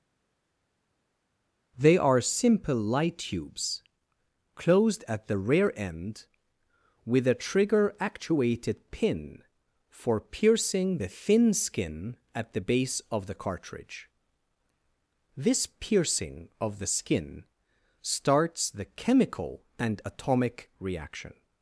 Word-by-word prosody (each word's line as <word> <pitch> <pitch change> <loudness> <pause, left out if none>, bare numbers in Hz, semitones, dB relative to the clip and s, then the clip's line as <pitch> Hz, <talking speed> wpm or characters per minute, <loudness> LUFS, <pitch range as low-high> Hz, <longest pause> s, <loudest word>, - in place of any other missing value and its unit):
They 155 +7 +8
are 130 -7 +4
simple 205 - +2
light 140 +11 0
tubes, 85 - -5 0.7
closed 200 +4 +3
at 110 -1 -6
the 105 -2 -2
rear 150 - +3
end, 100 +1 -9 0.8
with 130 +2 +2
a 125 - +5
trigger 205 +1 +2
actuated 150 - -2
pin 75 -3 -3 0.5
for 110 -3 -2
piercing 215 - +2
the - - -5
thin 220 +1 +4
skin 110 - -3 0.2
at 115 -1 -7
the - - -3
base 125 +6 0
of 105 -4 -4
the - - -9
cartridge. - - -10 1.3
This 245 - +2
piercing 85 - -1
of 105 -2 -4
the 100 - -8
skin - - -1 0.6
starts 155 +4 +2
the - - -10
chemical 245 -1 0 0.2
and 110 -5 -3
atomic 125 +3 -2
reaction. 90 -5 -9
130 Hz, 105 wpm, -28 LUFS, -, 1.3 s, They